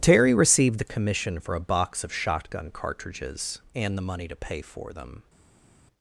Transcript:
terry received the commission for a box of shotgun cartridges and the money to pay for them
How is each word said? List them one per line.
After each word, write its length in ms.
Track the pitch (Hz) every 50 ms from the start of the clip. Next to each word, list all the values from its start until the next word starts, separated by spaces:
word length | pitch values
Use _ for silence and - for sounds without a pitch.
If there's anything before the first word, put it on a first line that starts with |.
terry 320 | - - 180 214 247 254 247
received 460 | 208 170 - - - 135 123 113 110
the 60 | -
commission 540 | - - 117 104 104 98 - - 110 87 80
for 140 | - - 92
a 60 | 82
box 440 | 87 - 98 87 90 - - - -
of 80 | 107
shotgun 600 | - - - 101 80 78 - - - 90 80 80
cartridges 880 | - - - 78 - - - - 90 - - 65 69 - - - - - _ - _
and 200 | 131 107 101 98
the 60 | 95
money 260 | 92 92 90 85 87
to 80 | 82 -
pay 280 | - - - - 76 78
for 300 | - - - - -
them 320 | - 78 65 64 - - _ _ _ _ _ _ _ _ _ _ _ _ _ _ _ _